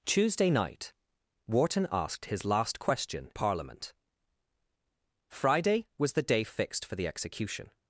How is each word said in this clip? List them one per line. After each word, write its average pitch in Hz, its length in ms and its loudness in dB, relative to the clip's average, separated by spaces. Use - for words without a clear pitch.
Tuesday 202 440 2
night, 110 440 0
Wharton 160 440 2
asked - 340 -2
his 92 180 -6
last 104 360 0
question - 540 -2
Parliament. 78 600 -4
Friday 175 580 2
was 147 160 0
the 156 80 2
day 110 220 2
fixed - 420 -4
for 101 100 -8
the 90 100 -2
execution. - 640 -6